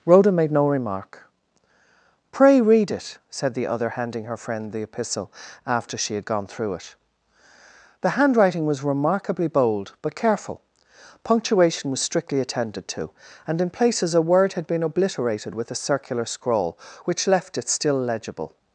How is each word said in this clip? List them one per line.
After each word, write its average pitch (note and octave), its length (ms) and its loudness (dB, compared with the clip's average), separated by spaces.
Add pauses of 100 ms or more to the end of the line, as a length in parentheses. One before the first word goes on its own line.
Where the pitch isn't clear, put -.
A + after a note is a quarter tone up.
Rhoda F#3+ 280 6
made E3 200 0
no D3 160 2
remark. A2+ 520 -4 (1120)
"Pray C#4 280 8
read A3 300 6
it," - 300 -8 (100)
said C3+ 240 -4
the A#2+ 140 -4
other, A2+ 220 -2
handing A#2 360 -6
her A#2 120 -8
friend A2 340 -8
the A2 100 -6
epistle G#2+ 500 -8 (360)
after A#2+ 280 -2
she A2 200 -6
had G2+ 120 -6
gone G#2 220 -2
through G#2+ 280 -4
it. - 200 -14 (1040)
The F3+ 100 0
handwriting G3+ 540 2
was D3 160 0
remarkably D#3 680 -2
bold, A2 520 0
but D#3 140 -6
careful. - 460 -2 (640)
Punctuation F#3 680 2
was C3 80 -2
strictly - 400 -4
attended A2+ 500 -4
to, D#2+ 220 -8 (340)
and E3 160 -2
in F3+ 100 0
places G#3 440 0
a E3 60 6
word F#3 320 4
had E3+ 160 -8
been E3 160 -2
obliterated B2+ 720 -2
with A#2 160 -6
a A#2+ 40 -6
circular B2 500 -4
scrawl G#2 520 -2 (280)
which - 200 -4
left F#3+ 300 0
it - 140 -6
still C#3+ 280 0
legible. A2 560 -6 (220)